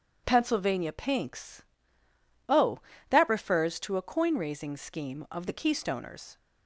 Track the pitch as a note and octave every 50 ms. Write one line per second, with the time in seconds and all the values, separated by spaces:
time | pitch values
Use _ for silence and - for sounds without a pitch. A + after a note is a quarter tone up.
0 | _ _ _ _ _ - B3+ A#3+ A#3+ - A#3+ G3+ F3+ G3 F#3+ F#3 E3+ D#3 - -
1 | - C4 C#4 A#3+ D#3 B2 - - - - - - _ _ _ _ _ _ _ _
2 | _ _ _ _ _ _ _ _ _ - C4+ D#4 A3+ B2 A2 - - - - -
3 | _ _ B3 D4 E4 - A3 G3+ - - F#3+ E3 D#3+ E3+ E3+ - - - G3 F#3
4 | F#3 - - D#4+ E4 E4+ D#4+ A#3 E3 D3 D3 - - D3 C#3+ - - - - E3+
5 | C#3+ C3+ C3 D3+ D3+ - - E3+ F3+ G3 - - - D#4 D4 - - F3 C3+ A#2+
6 | - - - - - - - _ _ _ _ _ _